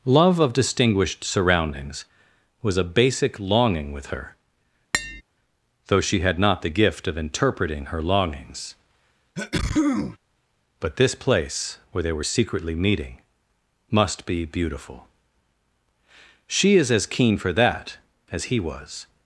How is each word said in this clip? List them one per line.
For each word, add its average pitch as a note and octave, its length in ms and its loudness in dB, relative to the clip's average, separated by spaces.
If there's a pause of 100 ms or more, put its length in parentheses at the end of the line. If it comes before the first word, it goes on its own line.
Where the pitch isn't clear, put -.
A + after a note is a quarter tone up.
Love E3 340 6
of C#3+ 120 4
distinguished A2 720 2
surroundings D#2+ 800 0 (580)
was G2+ 120 0
a F#2 80 2
basic B2 560 0
longing G2 520 0
with C#2+ 160 -12
her, - 280 -10 (1500)
though G2 140 4
she F#2+ 180 -2
had F2 180 0
not G2 240 2
the F2 80 -4
gift F2+ 400 0
of E2+ 100 -4
interpreting D#2 680 -4
her D#2+ 160 -6
longings. E2+ 720 -4 (2000)
But - 160 -4
this B2+ 180 4
place - 640 -2 (140)
where F2+ 120 -4
they E2 80 0
were D2+ 140 -4
secretly E2 520 -2
meeting E2 460 -2 (680)
must G#2+ 340 0
be E2+ 200 -4
beautiful. C#2+ 640 -8 (1400)
She G3+ 280 4
is C#3+ 160 6
as G#2+ 160 4
keen A2+ 300 2
for F#2 160 -2
that A2 440 0 (340)
as F2 140 -6
he B2 160 -2
was. C#2 460 -10 (200)